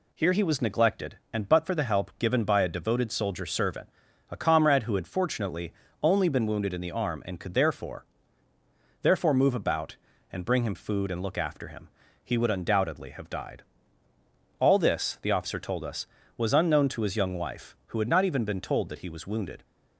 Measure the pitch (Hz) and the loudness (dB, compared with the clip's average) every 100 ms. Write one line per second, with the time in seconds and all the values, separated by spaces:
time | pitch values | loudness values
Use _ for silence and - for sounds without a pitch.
0 | _ _ 165 180 180 147 113 110 113 - | _ _ 2 2 2 2 0 4 2 2
1 | 76 - _ 110 104 160 165 165 120 101 | -10 -10 _ -6 2 2 2 -2 0 0
2 | 95 _ 113 120 104 101 92 87 82 120 | 0 _ 0 0 2 2 2 -2 -2 0
3 | 120 - 101 95 87 - 98 67 - _ | -2 -2 -4 -4 -6 -2 -2 -4 -14 _
4 | _ _ _ 160 - 160 151 139 113 98 | _ _ _ -4 2 4 4 2 2 -2
5 | 90 185 185 - 98 80 87 _ _ _ | -2 -2 -2 -2 -4 -4 -8 _ _ _
6 | 156 202 185 135 110 107 98 90 87 87 | 2 2 2 2 0 0 -2 -2 -4 -4
7 | 98 78 - 90 90 98 156 - 78 53 | -4 -4 -8 -10 -2 2 0 0 -10 -10
8 | _ _ _ _ _ _ _ _ _ _ | _ _ _ _ _ _ _ _ _ _
9 | 151 180 165 131 135 120 87 78 78 - | 2 4 4 4 4 2 -2 -2 -4 -12
10 | _ _ _ 95 90 127 117 95 - 101 | _ _ _ -8 0 0 0 -4 -2 -2
11 | 98 90 95 - 78 - 78 80 82 _ | 0 -2 -4 -4 -6 -8 -12 -12 -18 _
12 | _ _ - 120 110 92 90 101 90 76 | _ _ -4 0 2 0 2 2 0 -6
13 | 67 - 82 78 52 52 _ _ _ _ | -12 -14 -10 -8 -8 -16 _ _ _ _
14 | _ _ _ _ _ _ 131 196 156 82 | _ _ _ _ _ _ 4 6 4 2
15 | - - 104 98 - 92 - 90 76 - | -4 -4 0 0 -2 -8 -4 -4 -6 -8
16 | - _ _ - 113 143 175 151 139 120 | -14 _ _ -4 2 2 4 4 2 0
17 | 107 104 92 90 76 58 - - _ 110 | -2 0 -2 -2 -6 -8 -16 -20 _ -4
18 | 110 170 190 139 104 98 - 135 87 78 | 2 2 2 0 -2 -4 -2 -2 -2 -6
19 | 92 80 - 110 87 60 - _ _ | -8 -10 -6 -4 -4 -8 -18 _ _